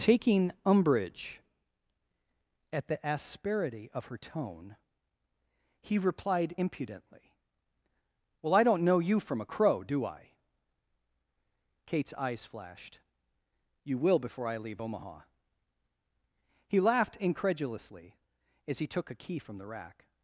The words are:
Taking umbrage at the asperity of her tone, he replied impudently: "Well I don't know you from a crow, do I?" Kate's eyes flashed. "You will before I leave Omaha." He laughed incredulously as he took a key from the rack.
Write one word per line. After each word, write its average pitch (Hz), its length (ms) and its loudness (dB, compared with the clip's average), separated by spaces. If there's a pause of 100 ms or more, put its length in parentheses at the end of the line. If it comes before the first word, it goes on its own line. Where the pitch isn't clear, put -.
Taking 202 500 4 (140)
umbrage 156 760 2 (1300)
at 151 140 -4
the 151 100 -2 (100)
asperity 147 880 -4
of - 140 -6
her 120 100 -10
tone, 101 600 -10 (1000)
he 208 200 -2
replied 175 560 0
impudently: - 800 -6 (1080)
"Well 160 100 2
I 214 100 8
don't 190 220 4
know 180 140 6
you 190 220 4
from 117 200 -4
a 104 60 -8
crow, 139 360 2
do 123 220 -2
I?" 78 280 -10 (1500)
Kate's 151 320 -2
eyes 123 260 -6
flashed. 90 540 -16 (880)
"You 135 120 -2
will 165 220 4
before 120 280 -6
I 113 120 -4
leave 110 240 -8
Omaha." 98 400 -10 (1500)
He 196 140 2
laughed 220 400 2
incredulously 139 960 -4 (500)
as 143 120 -4
he 156 80 -2
took - 220 -6
a 120 120 -16
key 175 180 -8
from 104 200 -12
the 95 80 -12
rack. 101 400 -16 (180)